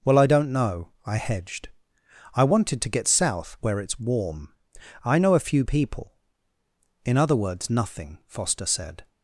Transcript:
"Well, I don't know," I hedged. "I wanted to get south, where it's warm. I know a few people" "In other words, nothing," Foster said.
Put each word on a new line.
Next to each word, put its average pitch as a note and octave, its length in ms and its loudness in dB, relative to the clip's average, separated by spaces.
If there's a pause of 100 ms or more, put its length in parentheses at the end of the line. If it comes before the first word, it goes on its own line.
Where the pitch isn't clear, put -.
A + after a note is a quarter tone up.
"Well, C3+ 140 6
I C#3 80 8
don't D3 260 4
know," G#2 420 -2 (120)
I G#2 120 -4
hedged. - 520 -6 (640)
"I B2+ 100 4
wanted D3 380 2
to - 80 -4
get A2+ 180 -2
south, - 540 0
where G#2 180 0
it's G2 200 -8
warm. G2 560 -4 (500)
I C3+ 140 4
know F#3+ 160 6
a - 140 0
few C#3 140 2
people" - 520 -2 (920)
"In B2 120 2
other D3 180 4
words, F#2+ 340 -4
nothing," G2+ 560 -4
Foster - 400 -6
said. E2 380 -6 (200)